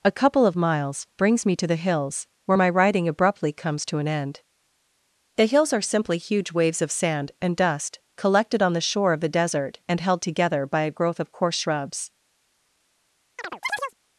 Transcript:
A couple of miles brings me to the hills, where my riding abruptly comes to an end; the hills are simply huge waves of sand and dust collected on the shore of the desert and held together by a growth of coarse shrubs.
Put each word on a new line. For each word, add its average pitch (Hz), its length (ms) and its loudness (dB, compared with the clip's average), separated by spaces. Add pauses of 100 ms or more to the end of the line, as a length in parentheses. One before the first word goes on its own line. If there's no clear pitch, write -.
A 202 80 4
couple 269 360 4
of 175 80 2
miles 151 500 -2 (100)
brings 220 300 2
me 190 120 2
to 175 100 -4
the 165 80 2
hills, 160 500 -2 (220)
where 190 100 4
my 185 140 4
riding 185 360 2
abruptly 165 460 0
comes 151 320 -4
to 156 140 -4
an 151 100 -2
end; 143 320 -4 (960)
the 226 100 6
hills 285 280 2
are 208 80 0
simply 214 360 0
huge 190 360 -4
waves 165 260 2
of 156 100 -2
sand 151 520 -2
and 180 120 0
dust 165 460 -2 (160)
collected 208 460 2
on 180 100 4
the 170 80 0
shore 196 320 0
of 156 80 0
the 165 80 -2
desert 160 520 -2 (100)
and 175 100 0
held 180 220 0
together 165 440 0
by 156 180 -2
a 156 80 -2
growth 170 280 -2
of 156 140 -6
coarse 175 240 -2
shrubs. - 540 -6 (2000)